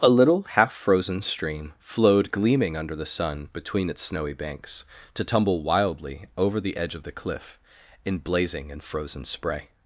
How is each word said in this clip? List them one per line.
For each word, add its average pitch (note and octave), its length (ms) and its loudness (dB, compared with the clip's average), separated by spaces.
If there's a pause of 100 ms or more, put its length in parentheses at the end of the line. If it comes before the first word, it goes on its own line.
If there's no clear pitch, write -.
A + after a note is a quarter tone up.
A C3 60 8
little C3+ 440 6
half A2 200 4
frozen F#2 480 0
stream D2+ 580 -6
flowed G2+ 540 4
gleaming G#2 460 0
under D#2 180 -6
the D#2 100 -6
sun D2 460 -4
between F2+ 380 -4
its D#2 120 -6
snowy D#2 320 -4
banks, - 520 -10 (300)
to A2 100 -4
tumble G2+ 360 2
wildly D2+ 640 -2 (100)
over G2+ 240 0
the F#2+ 160 -6
edge E2+ 180 -4
of D2+ 80 -12
the - 100 -12
cliff - 460 -10 (480)
in F#2+ 140 -2
blazing E2+ 520 -4
and D2+ 120 -14
frozen C#2+ 420 -8
spray. - 440 -6 (160)